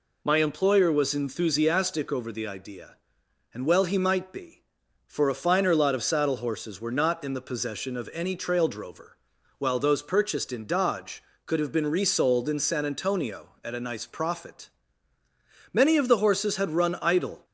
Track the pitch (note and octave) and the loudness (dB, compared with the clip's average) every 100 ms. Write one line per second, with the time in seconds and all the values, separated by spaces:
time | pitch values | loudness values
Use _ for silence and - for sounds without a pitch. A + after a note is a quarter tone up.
0 | _ _ D3 D#3 D#3 - F#3+ G3+ F3 D3 | _ _ 0 2 2 2 4 6 6 4
1 | C#3 C#3+ C#3 - E3+ D3 D3+ F3 F#3 D#3+ | 2 0 -4 0 0 2 2 2 0 -4
2 | - C3+ A2+ A2 G#2+ G2 G2 F#2+ D#2+ - | -2 -4 -4 -6 -6 -8 -12 -14 -16 -20
3 | _ _ _ _ _ A#2+ C3+ F3 F3+ F#3+ | _ _ _ _ _ -4 2 4 4 2
4 | F#3 F#3+ F#3+ - E2+ _ _ _ _ _ | 2 0 -2 -14 -14 _ _ _ _ _
5 | _ - C#3+ C3 F3 F#3+ F#3+ D#3+ C#3+ C3 | _ 0 0 2 2 4 4 4 2 0
6 | - D3+ D3 B2 A#2+ G#2+ A2+ F#2+ A#2 B2+ | -2 0 0 0 -2 -4 -8 -8 -4 0
7 | D#3+ E3 C#3+ C3 - B2 A#2 G#2+ C3+ B2 | 0 -2 -6 -6 -6 -6 -6 -6 -6 -6
8 | A2+ E3 F3+ F#3 - F3 D#3+ G#2 F2+ F2 | -8 -6 -6 -4 -2 0 0 -2 -12 -14
9 | - _ _ _ _ _ C3+ B2+ C#3+ C#3+ | -20 _ _ _ _ _ -2 2 2 2
10 | - G3 G3+ C#3 - A#2+ G#2+ F3+ F3+ G2+ | 2 0 0 -4 -4 -8 -2 0 0 -2
11 | F#2 - _ _ - D#3+ D3 D#3 D3+ E3+ | -10 -18 _ _ -4 -2 0 0 0 0
12 | F#3+ - C3+ B2 B2+ D3 - D#3 D3 C#3 | 0 2 2 2 0 -4 -2 -2 -2 -2
13 | F#3+ G3+ B2+ F#2 - _ A#2+ A#2+ A#2+ A#2 | -2 -2 -4 -6 -16 _ -8 -6 -6 -8
14 | - - D#3+ E3+ - - - _ _ _ | -10 -4 -4 -4 -10 -18 -20 _ _ _
15 | _ _ _ _ _ _ - G3+ C#4+ D#4+ | _ _ _ _ _ _ -4 2 4 4
16 | B3 G#3+ G#3 F#3+ G#3+ F#3 G3 D#3+ E3+ F3 | 4 4 4 2 -2 -2 -2 0 0 0
17 | E3 F3+ B2+ E2 _ | 2 2 0 -10 _